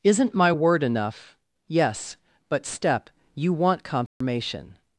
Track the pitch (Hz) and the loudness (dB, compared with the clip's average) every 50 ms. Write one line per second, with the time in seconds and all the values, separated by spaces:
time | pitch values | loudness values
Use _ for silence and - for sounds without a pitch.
0 | - 196 208 208 269 226 - 196 180 175 170 151 156 165 170 160 147 123 117 113 | 4 4 4 4 2 0 2 2 4 4 4 4 2 2 2 2 2 0 0 0
1 | 104 107 - - - - _ _ _ _ _ _ _ _ 160 165 156 120 104 - | -2 -4 -6 -10 -20 -20 _ _ _ _ _ _ _ _ 0 2 2 2 0 -6
2 | - - - _ _ _ _ _ _ _ 151 135 - - - - - 170 131 107 | -14 -16 -18 _ _ _ _ _ _ _ -4 -4 -4 -8 -10 -4 0 0 0 0
3 | _ - _ _ _ _ _ 143 151 180 180 151 175 185 185 139 _ - - 127 | _ -10 _ _ _ _ _ -4 -2 -2 0 2 2 0 0 -2 _ -6 -4 -4
4 | 123 - _ _ 131 127 123 120 - - - 78 - 85 90 _ _ _ _ | -4 -6 _ _ -4 -4 -2 -4 -6 -6 -10 -12 -14 -16 -20 _ _ _ _